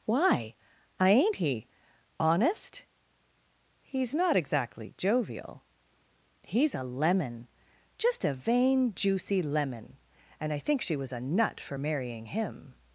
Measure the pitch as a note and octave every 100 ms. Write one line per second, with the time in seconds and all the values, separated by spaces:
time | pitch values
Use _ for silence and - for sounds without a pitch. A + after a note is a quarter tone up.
0 | - B3 F4+ D3+ A2+ - _ _ _ _
1 | F#3 A3 G4 G4+ D#3+ A2+ - _ _ _
2 | _ _ D#3+ E3+ C4 G#4+ - - - _
3 | _ _ _ _ _ _ _ _ _ C4
4 | B3 D4+ F4+ G#3+ D3+ D3 A#2+ - G#2+ -
5 | F#3 B3 E3 A2 - C3+ _ _ _ _
6 | _ _ _ _ - A3 D4 C#3 B2+ B2+
7 | D#3 F#3+ C3 A#2 A#2+ _ _ _ _ -
8 | A#4+ - E3 C3 G#3 B3 B3+ C4 B3+ F#3
9 | G3 G3 - G3 D#3 D3+ C#3+ A#2+ G#2+ -
10 | _ _ _ - D#3 D3 - D4 - C#3+
11 | C3+ A#2+ B2+ F3+ F#3+ - - C#3 D3 D3
12 | B2 A#2 A2 F#3+ F#3 D2+ G2 - _